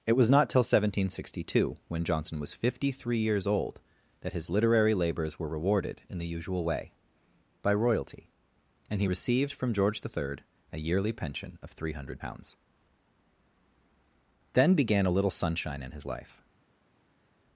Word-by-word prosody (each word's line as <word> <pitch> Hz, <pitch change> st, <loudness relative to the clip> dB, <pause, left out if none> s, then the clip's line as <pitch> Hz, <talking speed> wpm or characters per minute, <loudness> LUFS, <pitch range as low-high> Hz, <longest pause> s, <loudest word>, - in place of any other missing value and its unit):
It 115 Hz, -, +4 dB
was 120 Hz, 0 st, +6 dB
not 145 Hz, +2 st, +7 dB
till 125 Hz, -, +5 dB
seventeen 105 Hz, -4 st, +3 dB
sixty -, -, -6 dB
two, -, -, +2 dB
when 85 Hz, 0 st, -3 dB
Johnson 80 Hz, -2 st, -2 dB
was 75 Hz, -, -3 dB
fifty 135 Hz, +3 st, 0 dB
three 120 Hz, -3 st, -2 dB
years 110 Hz, -3 st, +1 dB
old, 100 Hz, 0 st, -1 dB, 0.4 s
that -, -, -6 dB
his 85 Hz, -1 st, -5 dB
literary 110 Hz, +2 st, +4 dB
labors 85 Hz, -4 st, -1 dB
were 80 Hz, -3 st, -4 dB
rewarded 90 Hz, +6 st, -1 dB
in -, -, -7 dB
the 85 Hz, 0 st, -4 dB
usual 85 Hz, +2 st, -4 dB
way 85 Hz, 0 st, -3 dB, 0.7 s
by 100 Hz, -, +3 dB
royalty, 110 Hz, -, -1 dB, 0.6 s
and 105 Hz, -, -2 dB
he 100 Hz, -, +2 dB
received 125 Hz, +9 st, +2 dB
from 125 Hz, -2 st, -2 dB
George 100 Hz, +1 st, +1 dB
the -, -, -6 dB
Third 70 Hz, -1 st, -5 dB, 0.3 s
a 80 Hz, -, -7 dB
yearly 95 Hz, +7 st, 0 dB
pension 80 Hz, -10 st, -7 dB
of -, -, -15 dB
three 80 Hz, -1 st, -6 dB
hundred 70 Hz, -3 st, -10 dB
pounds. -, -, -8 dB, 1.9 s
Then 135 Hz, +9 st, +7 dB
began 110 Hz, -, +3 dB
a -, -, +3 dB
little 100 Hz, +2 st, +3 dB
sunshine 80 Hz, -5 st, -1 dB
in 65 Hz, -, -10 dB
his -, -, -13 dB
life. -, -, -9 dB
100 Hz, 165 wpm, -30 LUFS, 80-115 Hz, 1.9 s, not